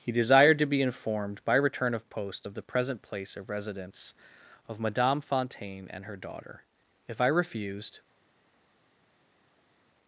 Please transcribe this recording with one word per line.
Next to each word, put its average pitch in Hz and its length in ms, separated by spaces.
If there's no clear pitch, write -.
He - 100
desired 135 460
to 147 80
be 139 160
informed, 107 640
by 117 100
return 135 380
of 113 160
post, 101 380
of 101 80
the 101 80
present 127 400
place 98 340
of 98 140
residence 101 640
of 110 100
Madame 123 420
Fontaine 107 680
and 98 140
her 104 120
daughter. 90 460
If 113 140
I 123 60
refused 107 720